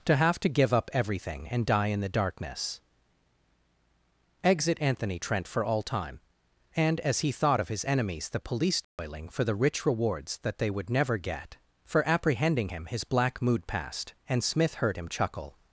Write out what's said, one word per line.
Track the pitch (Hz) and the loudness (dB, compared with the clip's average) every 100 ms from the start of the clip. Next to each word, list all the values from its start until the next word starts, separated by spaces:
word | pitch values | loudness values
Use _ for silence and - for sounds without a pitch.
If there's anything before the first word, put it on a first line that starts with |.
To | - | 4
have | 139 160 175 | 4 4 2
to | 180 | 0
give | 135 127 | 4 4
up | 120 - | 4 2
everything | 135 110 95 - 76 82 | -2 0 -2 -4 -8 -4
and | 120 | -2
die | 113 107 104 | 2 2 2
in | 101 | 0
the | 98 | 0
darkness. | 113 95 - 76 64 - - _ _ _ _ _ _ _ _ _ _ _ _ _ _ _ _ | 0 0 -2 -10 -6 -8 -8 _ _ _ _ _ _ _ _ _ _ _ _ _ _ _ _
Exit | 180 180 160 165 | 4 4 2 2
Anthony | 143 120 107 87 | 0 0 -2 -4
Trent | - 101 85 | -2 -2 0
for | - | -2
all | 110 110 | 0 0
time! | - 110 78 65 _ _ _ _ _ | 0 -4 -4 -10 _ _ _ _ _
And | - 160 160 | 0 2 2
as | 147 - | 0 0
he | 151 | 0
thought | - 151 123 | 2 2 2
of | 104 | 0
his | 110 | -4
enemies | 127 135 104 80 - | 0 0 0 -4 -6
the | - | -6
police | - 120 95 - | -4 -2 0 -2
toiling | _ - 78 76 82 | _ -10 -8 -8 -8
for | - | -2
the | 113 | 0
rich | 101 139 - | 2 0 2
rewards | 156 113 113 82 71 - | 0 2 0 -2 -8 -6
that | 113 - | -6 -2
they | 107 | -2
would | 98 92 | -2 0
never | 123 139 110 | 0 2 0
get | 90 71 - - _ _ | -2 -6 -10 -20 _ _
for | - 160 151 | 0 0 2
apprehending | 165 160 113 160 139 95 | 2 2 2 2 2 0
him | 82 | -6
his | 80 120 | -8 -8
black | - 123 127 - | 0 0 0 0
mood | 123 117 - | 0 0 0
passed | 98 65 - - _ - | -6 -6 -10 -12 _ -2
and | 127 | -2
Smith | - 151 160 | 0 2 0
heard | - 117 90 | 2 -2 -2
him | 87 | -8
chuckle. | - 101 - 73 - _ | -4 -4 -4 -12 -16 _